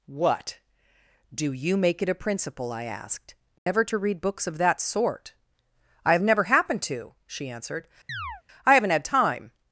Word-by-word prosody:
'What? - - -1 0.7
do 150 -2 -3
you 165 +9 -1
make 175 -2 +2
it 195 - 0
a 185 - +1
principle,' 180 - -4
I 115 0 -7
asked, 115 -4 -8 0.2
'never 205 +6 +1
to 220 - -1
read 205 -2 -2
books 195 +2 -3
of 165 -3 -6
that 175 -1 +3
sort?' - - -2 0.7
'I 165 - +7
have 170 - +4
never 210 -2 +5
happened 275 +8 +4
to,' - - -5
she 140 -3 -8
answered; 125 +8 -9 0.8
'I 270 - +9
haven't 210 -8 +6
had 155 -2 +2
time! 265 +7 +1
180 Hz, 165 wpm, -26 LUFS, 150-205 Hz, 0.8 s, I